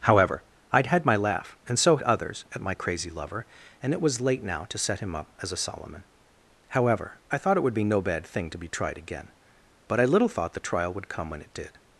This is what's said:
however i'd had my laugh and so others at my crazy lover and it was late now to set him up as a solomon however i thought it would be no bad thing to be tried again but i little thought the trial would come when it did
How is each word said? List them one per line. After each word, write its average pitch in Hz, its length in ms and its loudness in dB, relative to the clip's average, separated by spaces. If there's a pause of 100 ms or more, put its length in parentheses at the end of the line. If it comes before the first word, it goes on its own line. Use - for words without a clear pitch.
however 92 420 4 (280)
i'd 127 160 4
had 160 180 2
my 120 100 6
laugh 101 420 -2 (100)
and 120 100 -2
so 160 240 6
others 98 500 0
at - 80 -8
my 95 140 -4
crazy 87 360 -6
lover 80 360 -8 (360)
and 135 100 -2
it 180 80 -2
was 135 200 2
late 131 220 0
now 85 280 -4
to - 80 -8
set - 220 -4
him 95 140 -6
up 76 160 -8 (120)
as 90 100 -6
a 90 40 -6
solomon - 480 -10 (640)
however 120 500 0 (120)
i 143 80 0
thought 196 200 2
it 160 60 2
would 123 100 2
be 107 100 2
no 104 180 4
bad 85 240 -2
thing 85 240 -6
to 87 80 -10
be 82 100 -10
tried 80 300 -4
again 80 320 -12 (580)
but 110 120 2
i 127 60 6
little 202 220 4
thought 85 260 -2
the - 60 -6
trial 87 340 -2
would 92 140 -8
come 80 220 -6
when 76 120 -10
it - 120 -20
did - 240 -12 (220)